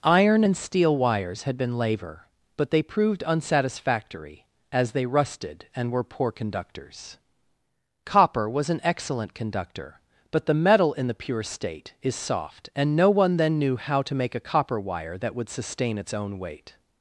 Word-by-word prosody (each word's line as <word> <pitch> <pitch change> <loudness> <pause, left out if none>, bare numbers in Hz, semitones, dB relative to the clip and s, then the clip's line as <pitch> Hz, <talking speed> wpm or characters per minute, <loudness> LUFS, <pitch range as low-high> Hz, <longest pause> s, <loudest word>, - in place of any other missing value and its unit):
Iron 200 +7 +7
and 195 -3 +4
steel 170 -4 +2
wires 105 -9 0
had 135 -2 -4
been 120 -2 -2
laver, 110 -9 -3 0.3
but 150 - -1
they 160 -1 +4
proved 215 +2 0
unsatisfactory, 130 - -1 0.3
as 125 -3 +1
they 135 - -1
rusted 140 +2 -2
and 120 -1 -3
were 125 0 0
poor 125 -5 -3
conductors. 105 -3 -9 0.9
Copper 105 -1 +5
was 145 +8 -2
an 165 - 0
excellent 140 -9 -2
conductor, 105 -5 -8 0.3
but 160 - 0
the 155 - +3
metal 175 0 +6
in 130 -3 -3
the 120 - -4
pure 115 -1 -5
state 80 -6 -8
is - - -2
soft - - -6
and 145 +1 +2
no 180 +5 +7
one 190 -4 +4
then 155 -1 +3
knew 135 -3 +1
how 140 +2 -1
to 135 +1 -6
make 125 -2 -2
a 120 - -8
copper 135 -7 0
wire 85 -3 -7
that 95 - -5
would 120 -3 -6
sustain 120 -4 -4
its 100 - -8
own 100 -2 -6
weight. 90 -5 -12
130 Hz, 175 wpm, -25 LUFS, 110-155 Hz, 0.9 s, Iron